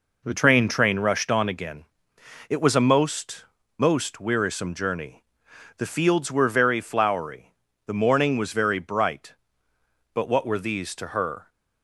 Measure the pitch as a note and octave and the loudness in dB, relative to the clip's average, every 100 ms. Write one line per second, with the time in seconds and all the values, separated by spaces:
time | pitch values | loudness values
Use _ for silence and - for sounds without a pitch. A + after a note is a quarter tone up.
0 | _ _ A#2 A2+ C#3 B2+ A2 - A2+ G2 | _ _ -8 2 6 6 4 2 2 4
1 | G#2 F#2+ - A2+ G2+ F2 E2+ D2+ D2+ _ | 0 0 0 0 0 -4 -10 -12 -20 _
2 | _ _ - - - D3 D#3 C3 B2+ C3+ | _ _ -20 -20 -6 0 2 4 4 4
3 | D3+ - - - - _ _ - D#3 D3 | 2 -4 -12 -18 -20 _ _ -2 0 0
4 | - - G2+ A#2 G2 - F#2 E2+ F#2+ F2 | -4 -8 -2 0 0 -2 -8 -4 -4 -4
5 | D2+ - _ _ _ - - _ A#2 - | -10 -16 _ _ _ -20 -20 _ -8 0
6 | E3+ F3 C#3 C#3 B2+ B2+ B2 A#2+ - A2+ | 2 2 -2 0 2 2 2 0 -4 0
7 | G#2+ F#2+ D#2 C2 _ _ _ _ - G#2 | 0 0 -6 -12 _ _ _ _ -8 0
8 | A2+ C3+ D3 B2+ G#2 A2 G#2+ G2 E2 G#2 | 2 2 2 0 -2 -2 -2 -2 -4 -2
9 | G2+ D2+ - _ _ _ _ _ _ _ | -2 -4 -18 _ _ _ _ _ _ _
10 | _ A#2 A#2+ B2 A#2 G#2 G#2 G#2 F2+ - | _ -6 -2 -2 0 -4 -4 -6 -8 -12
11 | F2 A2 E2+ C#2+ _ _ _ _ | -6 -4 -4 -8 _ _ _ _